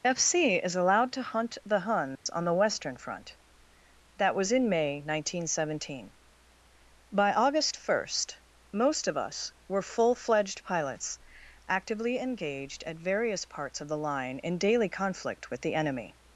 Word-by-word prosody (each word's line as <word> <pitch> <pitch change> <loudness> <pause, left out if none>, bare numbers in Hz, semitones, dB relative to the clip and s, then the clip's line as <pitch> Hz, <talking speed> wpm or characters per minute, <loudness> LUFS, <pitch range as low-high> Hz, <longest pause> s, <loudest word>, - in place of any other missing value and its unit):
F 255 +1 +4
C 330 - +6
is 180 0 0
allowed 195 +8 +5
to 265 -1 -4
hunt 230 -2 -3
the 210 -1 +1
Huns 170 -11 -2
on 170 +1 -3
the 170 0 +2
western 210 +3 +1
front. - - -11 0.8
That 195 -2 +4
was 195 +2 +1
in 255 -1 +4
May, 150 -7 +1
nineteen 155 +3 -3
seventeen. 155 -3 -3 1.0
By 205 0 +5
August 280 +8 +4
first - - -1 0.3
most 275 +9 +2
of - - 0
us - - -4
were 195 +1 -1
full 235 +4 +3
fledged 210 -5 +1
pilots, 145 - -3 0.5
actively 225 +6 0
engaged 150 - -6
at 165 0 -8
various 195 +2 -1
parts 140 -3 -8
of 150 -1 -11
the 155 - -2
line 135 -3 -4
in 175 +2 -3
daily 210 +3 +3
conflict 190 +1 -5
with 125 - -7
the 160 - -2
enemy. 150 - -2
190 Hz, 155 wpm, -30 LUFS, 155-225 Hz, 1.0 s, C